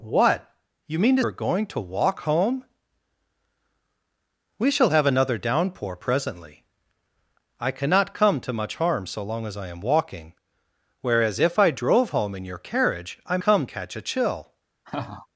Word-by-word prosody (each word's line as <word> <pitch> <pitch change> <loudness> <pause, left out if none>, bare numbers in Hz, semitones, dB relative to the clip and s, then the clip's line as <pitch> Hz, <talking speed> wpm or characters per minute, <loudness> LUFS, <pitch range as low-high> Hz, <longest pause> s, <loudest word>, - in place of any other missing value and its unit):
'What! 110 - +2 0.4
you 160 +1 -4
mean 240 +9 +5
to 260 - +3
are - - -1
going 205 +4 -1
to - - -5
walk 95 - -1
home?... 195 +13 0 1.9
We 250 +6 +3
shall 270 -6 +4
have 155 -2 +4
another 130 -3 +3
downpour 120 - -2
presently.' 90 - -4 0.9
'I 125 +2 -1
cannot 180 +9 +2
come 205 - +3
to 125 - -5
much 110 -2 -4
harm 165 - 0
so 105 +3 -6
long 110 +2 -5
as 105 -2 -8
I 100 -2 -8
am 85 0 -11
walking, 120 - -1 0.7
whereas 115 -4 +1
if 170 +4 +2
I 200 -4 +7
drove 150 - +2
home 100 -1 -1
in 95 -1 -9
your 90 -1 -9
carriage 85 +1 -2
I 180 0 0
come 210 +2 +3
catch - - -8
a - - -7
chill... 255 -1 -3
130 Hz, 155 wpm, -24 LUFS, -, 1.9 s, I